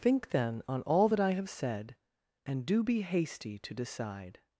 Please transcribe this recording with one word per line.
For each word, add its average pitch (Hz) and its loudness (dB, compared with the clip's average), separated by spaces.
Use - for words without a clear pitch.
Think 254 4
then 117 0
on 131 -2
all 180 4
that 214 2
I 190 4
have 190 -2
said, 113 -4
and 131 -2
do 214 2
be 233 2
hasty 170 -2
to - -14
decide. 104 -8